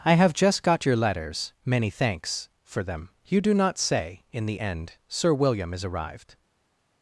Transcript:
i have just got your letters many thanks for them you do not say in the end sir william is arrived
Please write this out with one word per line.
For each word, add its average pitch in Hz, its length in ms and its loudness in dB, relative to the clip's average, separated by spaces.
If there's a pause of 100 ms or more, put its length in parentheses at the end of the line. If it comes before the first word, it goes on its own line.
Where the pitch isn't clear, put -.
i 165 120 6
have 175 180 6
just 190 300 2
got 170 200 2
your 131 120 4
letters 87 580 -2 (100)
many 120 280 0
thanks - 580 -4 (140)
for - 200 -6
them 95 260 -8 (180)
you 190 120 2
do 208 140 2
not 190 240 2
say 92 540 -4
in 110 160 -4
the 107 120 -4
end 87 360 -6 (160)
sir 170 240 2
william 113 400 0
is 92 100 -8
arrived 85 520 -8 (680)